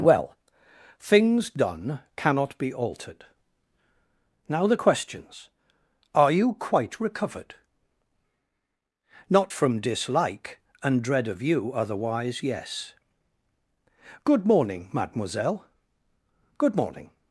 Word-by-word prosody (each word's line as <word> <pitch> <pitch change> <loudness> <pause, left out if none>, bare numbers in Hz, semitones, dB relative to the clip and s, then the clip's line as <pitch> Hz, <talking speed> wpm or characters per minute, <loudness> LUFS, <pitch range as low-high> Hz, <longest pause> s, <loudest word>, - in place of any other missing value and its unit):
'"Well, - - +5 0.6
things 225 +2 +5
done 130 - -3 0.2
cannot 140 -2 0
be 130 -2 -4
altered. 120 -3 -7 1.2
Now 160 +5 +1
the 240 +4 +5
questions: 230 - -1 0.6
are 145 -1 +7
you 220 +8 +3
quite 225 - -1
recovered?" 220 -2 -5 1.7
'"Not 195 0 +4
from 130 - +1
dislike - - -2 0.2
and 130 -4 +2
dread 130 -1 0
of 110 - -7
you 135 -4 0
otherwise, 115 +2 -3
yes." 420 - -6 1.3
'"Good 285 -9 +3
morning, 100 - +2
Mademoiselle." - - -3 0.9
'"Good - - +2
morning." - - -4
145 Hz, 95 wpm, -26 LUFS, -, 1.7 s, are